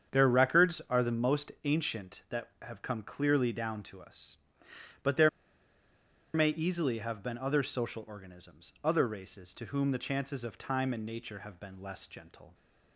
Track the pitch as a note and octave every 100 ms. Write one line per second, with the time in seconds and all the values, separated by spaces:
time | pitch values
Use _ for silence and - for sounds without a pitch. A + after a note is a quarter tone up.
0 | _ C3+ C3+ B2 C3 E3 F3+ - - B2
1 | A#2+ A#2 B2 C#3+ - - C#3+ D3+ - G#2+
2 | F#2 - _ A#2+ - _ - A2+ - A2+
3 | G#2 - C#3+ C#3+ B2 A2+ A2+ A2 G2 F#2+
4 | F2 - - - _ _ - - - -
5 | C#3 C3+ D#3 _ _ _ _ _ _ _
6 | _ _ _ D#3+ D#3 D#3 E3 F3 D3 A2+
7 | A2 G#2+ A#2+ A#2 C3+ C#3+ C3 - A#2 A2+
8 | G#2+ G#2 F#2+ F2+ F2 D#2+ - _ D3+ E3
9 | B2 G#2 F#2+ - F2+ - G#2+ C#3 C#3 B2+
10 | - C#3 C3+ C3+ A2+ - - C3 C3 A#2
11 | A2 A2+ - G2+ G#2+ F2 G2 F#2+ F#2+ F#2+
12 | - - E2 - E2 - _ _ _